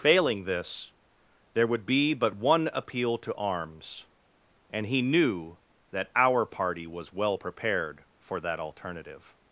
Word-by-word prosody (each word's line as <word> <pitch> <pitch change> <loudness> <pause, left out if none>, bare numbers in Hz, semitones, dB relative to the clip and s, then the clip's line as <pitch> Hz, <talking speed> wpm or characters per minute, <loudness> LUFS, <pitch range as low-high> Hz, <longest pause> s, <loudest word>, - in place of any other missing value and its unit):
Failing 150 - +6
this, 90 -2 -5 0.6
there 115 0 +4
would 115 -3 -1
be 145 +4 +4
but 110 -7 +1
one 160 +10 +4
appeal 120 -2 -2
to - - -6
arms; 80 -6 -5 0.6
and 105 0 -3
he 130 +2 +2
knew 90 - +2 0.3
that - - -3
our 125 0 +6
party 85 -2 -3
was 85 -2 -11
well 105 -1 0
prepared - - -3 0.2
for - - -6
that - - -3
alternative. 80 +1 -11
105 Hz, 140 wpm, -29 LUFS, 90-130 Hz, 0.6 s, Failing